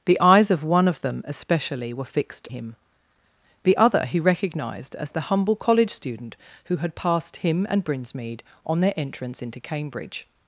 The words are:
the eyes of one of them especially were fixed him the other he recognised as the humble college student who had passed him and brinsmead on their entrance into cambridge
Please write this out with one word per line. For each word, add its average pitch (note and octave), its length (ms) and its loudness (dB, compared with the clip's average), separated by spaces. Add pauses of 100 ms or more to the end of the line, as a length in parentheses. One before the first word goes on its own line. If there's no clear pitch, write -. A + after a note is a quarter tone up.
the F3 140 4
eyes G3 300 8
of D#3 140 2
one F3 240 4
of F3 140 0
them B2 240 -4
especially C3 680 -4
were B2+ 120 -6
fixed - 420 -4
him A#2 280 -10 (880)
the F#3+ 140 4
other A#3 300 4
he C#3+ 120 -2
recognised D3+ 800 -2
as - 160 -8
the D#3 160 -6
humble G3 260 2
college A3+ 360 2
student A#2 460 -10 (300)
who F3 100 -2
had D#3+ 200 -6
passed E3+ 400 -2
him F3 340 0
and G3+ 140 0
brinsmead A#2+ 580 -6 (240)
on E3 140 0
their F#3+ 180 2
entrance C3+ 420 -6
into A#2+ 200 -8
cambridge - 640 -8 (220)